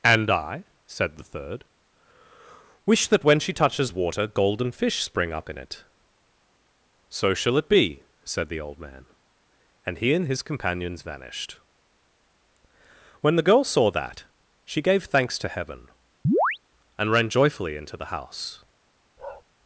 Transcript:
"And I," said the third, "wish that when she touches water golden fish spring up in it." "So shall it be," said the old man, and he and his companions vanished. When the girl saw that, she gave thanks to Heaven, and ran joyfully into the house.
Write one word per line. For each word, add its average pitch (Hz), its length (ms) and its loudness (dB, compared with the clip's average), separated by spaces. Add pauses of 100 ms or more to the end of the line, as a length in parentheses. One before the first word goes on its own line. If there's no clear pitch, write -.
"And 110 280 6
I," 90 340 -2 (220)
said 80 300 -4
the 73 60 -18
third, 76 400 -12 (1200)
"wish 214 220 4
that 202 160 2
when 151 160 8
she 170 140 -4
touches 139 400 0
water 87 320 0
golden 107 460 0
fish - 320 -2
spring 85 280 -2
up 78 180 -8
in 71 80 -12
it." - 260 -14 (1200)
"So - 260 0
shall 123 240 0
it - 120 -2
be," 101 340 2 (200)
said 82 260 -6
the 80 100 -6
old 73 200 -10
man, 67 260 -18 (800)
and 90 140 -6
he 123 140 0
and 175 140 0
his 131 140 -4
companions 87 600 -6
vanished. 67 560 -14 (1600)
When 151 140 4
the 165 80 4
girl 214 200 6
saw 117 280 4
that, 65 340 -6 (400)
she - 160 -4
gave 185 240 2
thanks 127 340 2
to - 80 -6
Heaven, 71 400 -8 (1080)
and 107 140 0
ran 113 180 2
joyfully 117 460 0
into 76 220 -12
the - 160 -10
house. - 500 -12 (1040)